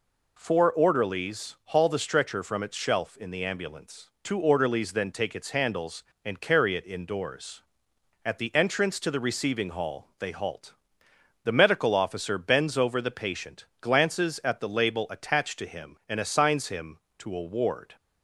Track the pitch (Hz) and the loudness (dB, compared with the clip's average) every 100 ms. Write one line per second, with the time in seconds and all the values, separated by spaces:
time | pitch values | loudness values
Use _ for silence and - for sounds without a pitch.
0 | _ _ _ _ - 170 170 160 170 143 | _ _ _ _ 0 4 4 6 4 4
1 | 101 92 92 107 - - - 156 160 147 | 2 0 -6 -8 -14 -16 0 2 4 0
2 | - 156 135 101 90 104 101 - - 104 | 2 2 2 -4 -4 -4 -4 -4 0 0
3 | 85 - 98 92 92 90 80 76 - - | -2 -12 -10 -6 -6 -6 -8 -12 -18 -20
4 | - _ - 202 160 143 131 117 98 104 | -20 _ -6 0 4 4 4 0 0 -2
5 | 98 - 110 95 - 139 131 92 82 - | -2 -2 -4 -4 -4 0 0 -2 -6 -10
6 | _ _ 104 92 - 160 110 90 90 92 | _ _ -10 -10 2 4 4 0 -6 -10
7 | 87 101 85 65 - - _ _ _ _ | -6 -6 -6 -10 -16 -18 _ _ _ _
8 | _ _ 113 113 117 147 190 - 196 - | _ _ -6 -4 0 2 2 2 0 0
9 | 170 143 120 - 139 117 92 85 82 69 | -4 -2 -2 -2 -2 -2 -4 -4 -6 -6
10 | _ _ 95 82 95 - - _ _ _ | _ _ -10 -4 -6 -6 -18 _ _ _
11 | _ _ _ _ 117 120 202 202 120 101 | _ _ _ _ 0 6 6 6 2 2
12 | 95 104 - 98 87 131 156 135 123 123 | 2 -2 -4 -6 2 2 2 0 0 0
13 | 120 - 104 87 - - - _ 117 131 | -4 -6 -8 -8 -12 -16 -20 _ 2 4
14 | 160 - 170 147 135 117 110 107 117 113 | 4 2 -4 -2 -4 -4 -4 0 0 0
15 | 104 95 - 151 - - 87 82 73 73 | -4 -8 -2 -2 -2 -10 -10 -12 -14 -20
16 | - 110 101 - 147 151 - 90 80 78 | -8 -6 0 2 4 2 -4 -8 -10 -16
17 | _ _ 107 90 85 107 113 67 - - | _ _ -8 -8 -6 0 0 -2 -12 -20
18 | _ _ | _ _